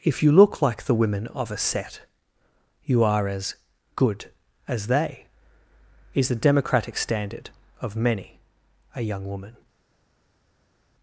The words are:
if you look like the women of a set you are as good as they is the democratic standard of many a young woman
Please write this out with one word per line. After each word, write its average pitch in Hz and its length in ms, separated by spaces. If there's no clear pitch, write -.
if - 200
you 151 80
look 196 320
like 123 200
the 127 120
women 107 320
of 113 240
a 107 60
set - 440
you 120 200
are 104 240
as 98 260
good 110 360
as 110 200
they 135 400
is 135 120
the 127 80
democratic 127 640
standard 104 540
of 104 120
many 110 440
a 127 80
young 98 240
woman 98 340